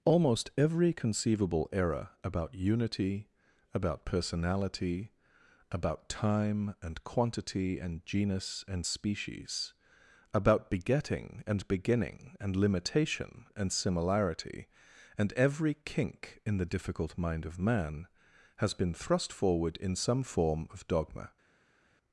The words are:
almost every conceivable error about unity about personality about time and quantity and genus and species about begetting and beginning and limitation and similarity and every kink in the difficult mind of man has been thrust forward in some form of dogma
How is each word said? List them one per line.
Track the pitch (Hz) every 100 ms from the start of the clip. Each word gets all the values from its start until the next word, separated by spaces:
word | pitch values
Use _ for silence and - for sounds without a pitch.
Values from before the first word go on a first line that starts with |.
almost | - 170 156 113 - -
every | 156 165 175
conceivable | 160 117 101 117 107 95 82 -
error | 98 90 71 - _
about | 95 87 80
unity | 95 95 117 113 - 98 101 107 _ _ _ _
about | 101 90 73
personality | - 92 85 87 85 98 95 - 92 87 113 _ _ _ _ _ _
about | 90 82 76 _
time | - 107 107 107 104 104 -
and | 85 80
quantity | - - 120 110 - 98 95 92
and | 90 82
genus | - 101 101 95 - - -
and | 92
species | 85 - 104 104 - 55 - - - _ _ _ _ - _
about | 104 104 107 -
begetting | 98 90 143 - 78 55 -
and | - 101 -
beginning | 95 104 120 78 - - -
and | 104
limitation | 92 101 92 - 151 156 - - - - -
and | 95
similarity | - 101 87 87 101 95 80 - - - _ - - - -
and | 107
every | - 135 147 156
kink | 147 - - 107 - - -
in | -
the | 101 85
difficult | 95 - 87 82 -
mind | 85 80
of | 80 85
man | 98 120 76 76 87 _ _ _ _ -
has | 101
been | - 90
thrust | 82 - 175 -
forward | - 98 85 82 -
in | 95 92
some | - 127
form | 131 - 80 78 -
of | 95 -
dogma | 87 78 - - _ _ _ _ _ _ _ _